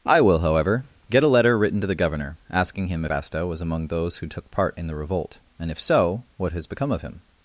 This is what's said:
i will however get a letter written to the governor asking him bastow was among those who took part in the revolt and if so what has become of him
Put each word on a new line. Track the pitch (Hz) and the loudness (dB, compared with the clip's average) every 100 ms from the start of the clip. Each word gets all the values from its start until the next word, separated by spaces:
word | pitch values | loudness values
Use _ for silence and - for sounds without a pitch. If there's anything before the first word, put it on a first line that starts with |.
i | - 160 | 4 6
will | 110 82 | 6 4
however | 82 80 80 117 - _ _ | 4 2 2 -2 -4 _ _
get | 123 | 2
a | 151 | 4
letter | 123 117 113 | 4 4 4
written | 104 104 | 2 0
to | 98 | -2
the | |
governor | 90 85 78 71 78 - | 0 0 -2 -6 -12 -4
asking | 90 90 - 92 | 0 0 -2 -4
him | 82 | -2
bastow | 78 73 - 80 87 | -2 -4 -4 -4 -4
was | 82 | -4
among | 85 82 80 | -4 -4 -4
those | 85 85 - | -2 -4 -6
who | 82 | -10
took | - - | -12 -8
part | - 92 - | -2 -2 -2
in | 82 | -8
the | 76 | -8
revolt | 76 92 - - _ - | -4 -4 -4 -14 _ -10
and | 82 | -8
if | 76 | -6
so | - 156 87 104 - - | 0 2 2 -2 -10 -6
what | 90 | -4
has | 82 - | -4 -8
become | - 143 | -6 -4
of | 101 | -4
him | 69 - _ _ | -6 -14 _ _